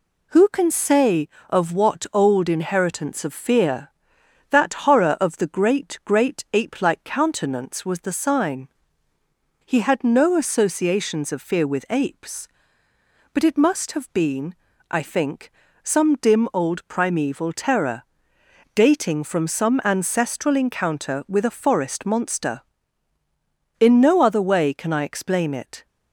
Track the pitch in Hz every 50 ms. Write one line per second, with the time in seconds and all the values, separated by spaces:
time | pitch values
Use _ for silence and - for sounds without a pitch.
0 | _ _ _ _ _ _ - 320 392 415 - - 359 330 - - - - 285 285
1 | 277 233 180 160 147 _ _ - - - - 185 175 165 175 185 208 220 - -
2 | - - - 208 196 208 208 190 180 170 165 160 165 - 202 190 185 170 - -
3 | 156 143 - - - 151 - - - - 247 240 190 151 131 123 143 _ _ _
4 | _ _ _ _ _ _ _ _ _ _ - 285 302 175 - - - 277 285 240
5 | 180 156 147 - 190 170 - - 185 151 - 185 196 220 269 277 277 _ - -
6 | _ - 202 214 240 269 - - - _ - 208 220 - - - 190 170 160 _
7 | _ - - 254 311 320 302 - - 139 131 123 127 - - - - 185 185 175
8 | _ 190 175 - - 277 277 269 202 156 131 127 131 _ _ _ _ _ _ _
9 | _ _ _ _ _ _ _ _ _ _ _ _ _ _ - 247 196 - 269 -
10 | - 240 233 254 294 359 359 339 269 - - - 214 196 - - 185 175 180 208
11 | - - - 156 147 - 151 135 - - 196 175 156 139 139 135 - _ 220 269
12 | 277 - _ _ - - - - - _ _ _ _ _ _ _ _ _ _ _
13 | _ _ _ _ _ _ _ 294 311 320 - 294 294 339 392 - - - - 311
14 | 254 _ _ 180 165 147 135 135 139 170 185 _ _ _ _ _ _ _ - 165
15 | 147 - - 190 147 139 160 - - - _ _ _ _ _ _ _ - - 302
16 | 311 311 294 - - 226 214 226 226 233 - 185 175 165 175 170 _ _ - -
17 | 180 185 180 165 147 139 139 - 165 165 160 - - - 262 220 156 131 113 120
18 | _ _ _ _ _ _ _ _ _ _ _ _ _ _ _ - 214 277 302 -
19 | - 175 156 151 151 - - 170 160 165 - - 220 226 254 269 - 202 196 190
20 | 180 - - 233 240 - - - - 302 285 269 262 247 - - 190 170 156 143
21 | - - 135 139 143 - 190 202 208 240 - - - 285 247 165 135 131 - -
22 | - 196 214 233 233 - - - - 139 113 - _ _ _ _ _ _ _ _
23 | _ _ _ _ _ _ _ _ _ _ _ _ _ _ _ _ 226 233 247 240
24 | 254 294 359 359 277 226 196 214 190 185 196 180 156 143 139 - - 165 160 147
25 | 147 143 - - - - 185 180 170 151 139 127 120 _ - - _ _ _ _
26 | _ _